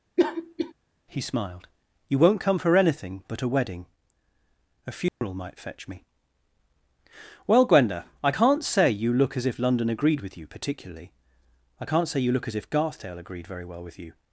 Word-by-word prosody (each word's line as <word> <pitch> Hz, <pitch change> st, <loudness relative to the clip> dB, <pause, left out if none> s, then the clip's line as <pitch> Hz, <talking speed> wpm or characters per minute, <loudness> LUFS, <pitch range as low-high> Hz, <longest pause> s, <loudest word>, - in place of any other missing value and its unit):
He 140 Hz, -, -6 dB
smiled. 100 Hz, -9 st, -6 dB, 0.4 s
"You 135 Hz, -, 0 dB
won't 180 Hz, +5 st, +6 dB
come 195 Hz, -2 st, +1 dB
for 170 Hz, +1 st, +4 dB
anything 100 Hz, -, +1 dB
but 115 Hz, -, -8 dB
a 125 Hz, -, -1 dB
wedding?" 110 Hz, -10 st, -2 dB, 1.0 s
"A -, -, -8 dB
funeral 125 Hz, -, -4 dB
might 90 Hz, -1 st, -11 dB
fetch -, -, -13 dB
me." -, -, -13 dB, 1.4 s
"Well, 240 Hz, +6 st, +7 dB
Gwenda, -, -, +4 dB, 0.2 s
I -, -, +4 dB
can't 275 Hz, +7 st, +3 dB
say 190 Hz, -, +4 dB
you 115 Hz, +2 st, -1 dB
look 135 Hz, +1 st, +2 dB
as 125 Hz, 0 st, -3 dB
if 125 Hz, -, -2 dB
London 125 Hz, -2 st, +1 dB
agreed 145 Hz, +6 st, +1 dB
with 95 Hz, -, -11 dB
you 80 Hz, -3 st, -14 dB
particularly." 90 Hz, -, -9 dB, 0.7 s
"I -, -, -9 dB
can't 160 Hz, +2 st, 0 dB
say 140 Hz, -, -2 dB
you 125 Hz, -1 st, +1 dB
look 130 Hz, -1 st, -2 dB
as 110 Hz, -, -6 dB
if 105 Hz, -, -7 dB
Garthdale 150 Hz, -, -3 dB
agreed 85 Hz, -1 st, -12 dB
very 90 Hz, -2 st, -10 dB
well 85 Hz, 0 st, -12 dB
with 85 Hz, 0 st, -15 dB
you." 85 Hz, -2 st, -14 dB
125 Hz, 175 wpm, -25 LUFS, 95-155 Hz, 1.4 s, Well